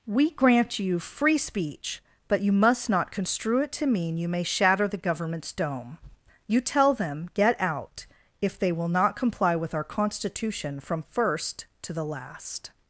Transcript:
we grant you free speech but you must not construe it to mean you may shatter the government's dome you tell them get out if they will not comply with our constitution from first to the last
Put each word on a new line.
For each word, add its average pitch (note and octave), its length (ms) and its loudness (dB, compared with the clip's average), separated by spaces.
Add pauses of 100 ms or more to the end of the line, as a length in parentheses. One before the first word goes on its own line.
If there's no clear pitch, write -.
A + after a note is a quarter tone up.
we C#4 240 2
grant A#3+ 480 4
you F#3 180 0
free D4 400 0
speech - 640 -6 (240)
but G3 140 2
you G3+ 100 2
must A3 380 4
not F#3 220 0
construe A3 480 -2
it C#4 140 -2
to - 140 -2
mean E3+ 300 0
you E3+ 140 -2
may F3 140 -2
shatter G#3 440 2
the F#3+ 80 -4
government's E3 560 -4
dome C#3 460 -6 (480)
you A#3 160 2
tell C#4 320 4
them D#3+ 400 -4
get G#3 260 4
out D3+ 460 -4 (340)
if - 200 -2
they F3+ 120 2
will E3+ 200 -2
not F#3 260 2
comply G3 400 0
with E3 160 -4
our D#3 120 -4
constitution G#3 960 -4
from D#3+ 240 -6
first - 600 -4 (160)
to - 140 -10
the D#3+ 100 -4
last D3 680 -10 (180)